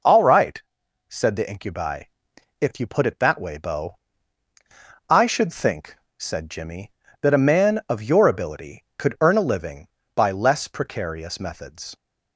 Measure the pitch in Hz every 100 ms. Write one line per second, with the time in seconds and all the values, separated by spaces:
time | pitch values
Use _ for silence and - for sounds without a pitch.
0 | - 220 160 175 82 - _ _ _ _
1 | _ - 117 104 - 101 101 87 78 71
2 | - _ _ _ _ _ 139 - 117 -
3 | 123 - 131 - 87 76 82 76 80 _
4 | _ _ _ _ _ _ _ - - -
5 | _ 170 233 - 190 - 120 78 - -
6 | _ _ - 87 78 - 80 87 101 _
7 | _ _ 143 139 139 170 202 214 - 113
8 | 110 175 196 90 82 76 76 - _ -
9 | 139 - 160 214 165 95 82 73 87 _
10 | _ - 104 95 120 147 - - 135 120
11 | 85 80 82 - 92 78 69 78 - -
12 | _ _ _